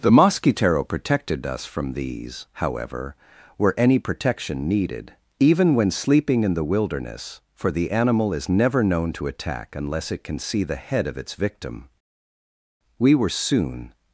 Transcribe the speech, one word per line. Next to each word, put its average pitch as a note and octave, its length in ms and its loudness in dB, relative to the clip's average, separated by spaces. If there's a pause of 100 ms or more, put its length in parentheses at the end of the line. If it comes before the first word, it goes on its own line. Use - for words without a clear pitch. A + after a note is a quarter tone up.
The A2+ 100 4
mosquitero A#2 760 4
protected D#2 580 -4
us C2 200 -8
from C#2 260 -6
these, B1 600 -10
however, B1 640 -6 (420)
were G2+ 180 4
any B2 220 4
protection E2 680 -4
needed, D#2+ 460 -2 (260)
even D#3+ 360 6
when G#2+ 160 4
sleeping C#3 520 2
in G2 120 2
the D#2+ 100 0
wilderness; D2 800 -4 (120)
for - 160 -2
the E2+ 220 -2
animal A2+ 400 2
is D2 160 -6
never A#2+ 340 2
known E2+ 300 0
to D2 140 -8
attack C2+ 500 -8
unless D2 340 -6
it F#2 140 -8
can D2+ 140 -8
see G2+ 260 -4
the C#2+ 160 -6
head A2+ 260 -4
of C2+ 120 -8
its - 160 -12
victim. A#1+ 560 -8 (1080)
We C3+ 160 6
were A#2+ 140 2
soon B1+ 640 -4 (220)